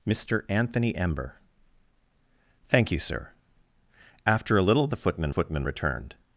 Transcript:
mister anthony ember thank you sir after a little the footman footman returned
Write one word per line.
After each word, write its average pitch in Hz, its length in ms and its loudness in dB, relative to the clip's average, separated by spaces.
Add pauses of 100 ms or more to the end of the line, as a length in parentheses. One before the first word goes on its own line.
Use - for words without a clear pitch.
mister - 460 -2
anthony 117 460 0
ember 73 440 -4 (1300)
thank 123 260 2
you 85 60 0
sir - 360 -6 (920)
after 110 320 2
a 95 60 6
little 123 240 4
the 143 100 -4
footman 80 340 -2
footman 76 360 -2
returned 67 520 -6 (220)